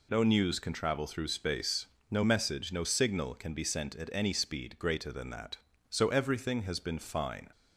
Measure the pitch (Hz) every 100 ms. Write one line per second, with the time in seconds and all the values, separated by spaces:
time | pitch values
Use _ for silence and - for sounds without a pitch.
0 | _ 110 113 107 92 82 - 80 80 73
1 | 76 - 78 - 80 65 - - - _
2 | _ 104 107 110 - 71 - 87 82 -
3 | 127 95 65 - 82 78 80 82 71 -
4 | 80 98 104 87 - 78 62 - 85 80
5 | 73 67 64 58 55 - _ _ _ -
6 | 110 135 135 123 - 123 95 87 87 80
7 | - 82 69 50 50 _ _